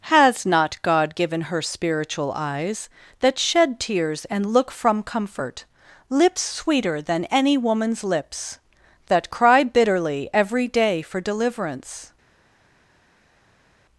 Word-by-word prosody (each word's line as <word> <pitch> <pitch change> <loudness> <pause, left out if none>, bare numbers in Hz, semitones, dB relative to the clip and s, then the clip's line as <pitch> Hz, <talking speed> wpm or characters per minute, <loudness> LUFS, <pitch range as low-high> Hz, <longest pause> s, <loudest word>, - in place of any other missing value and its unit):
Has 275 -8 +6
not 160 -4 +2
God 160 -2 +1
given 165 -1 -2
her 165 0 -4
spiritual 155 -3 -3
eyes 155 +8 -5 0.3
that 260 0 +2
shed 330 -9 +3
tears 160 -8 -3
and 200 -2 -3
look 250 +5 +2
from 215 -4 0
comfort; 210 -2 -7 0.4
lips 350 +8 +3
sweeter 245 - -1
than 170 +2 -3
any 275 +2 +3
woman's 225 -2 -1
lips, 170 -8 -5 0.5
that 175 -3 +1
cry 245 +3 +6
bitterly 185 - +1
every 220 +5 +1
day 220 -8 +1
for 185 +4 -8
deliverance? 205 - -5
205 Hz, 115 wpm, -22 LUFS, 165-245 Hz, 0.5 s, Has